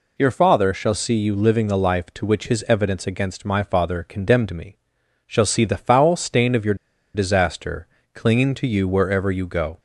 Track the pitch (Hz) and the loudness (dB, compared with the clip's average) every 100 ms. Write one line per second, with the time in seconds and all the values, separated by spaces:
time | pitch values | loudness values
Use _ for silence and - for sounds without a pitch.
0 | _ - 135 - 180 139 98 92 113 104 | _ 0 0 2 2 4 2 0 -2 -2
1 | - 117 104 101 110 110 107 98 95 90 | -2 0 0 2 2 2 0 0 0 0
2 | - - 101 107 - 113 - 110 101 95 | -4 -8 -2 -2 0 -4 0 0 0 -2
3 | - 92 95 - 104 98 101 92 85 87 | -6 -6 -6 -6 -4 -2 0 -2 0 -4
4 | 85 107 95 123 107 85 80 _ _ _ | -8 -8 2 2 2 -8 -12 _ _ _
5 | _ _ _ - 104 - 110 101 - 123 | _ _ _ 0 0 2 0 0 2 4
6 | 156 175 - 123 123 123 104 98 _ _ | 4 0 -2 0 2 0 -2 -4 _ _
7 | _ 104 95 98 87 - 82 80 - _ | _ -6 0 2 0 -2 -10 -10 -14 _
8 | _ - 117 117 135 131 135 101 95 95 | _ -2 0 2 0 -2 -2 0 2 2
9 | 92 98 98 92 92 90 78 80 | 2 0 0 -4 -4 -4 -4 -6